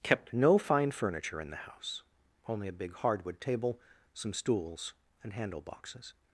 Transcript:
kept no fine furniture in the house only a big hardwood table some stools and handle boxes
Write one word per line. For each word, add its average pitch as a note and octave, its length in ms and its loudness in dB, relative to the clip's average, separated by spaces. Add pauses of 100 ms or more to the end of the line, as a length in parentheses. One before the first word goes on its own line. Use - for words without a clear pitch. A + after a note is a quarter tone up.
kept - 300 4
no C#3+ 260 8
fine C#3+ 340 2
furniture E2 500 -4
in D2 80 -8
the D2+ 60 -10
house - 480 -12 (440)
only G#2 200 -4
a F#2 40 -6
big F2+ 220 -8
hardwood F#2 460 0
table A#2+ 400 -2 (340)
some G#2 200 -6
stools E2 600 -2 (280)
and G#2 120 -10
handle G2 260 -4
boxes - 540 -14 (200)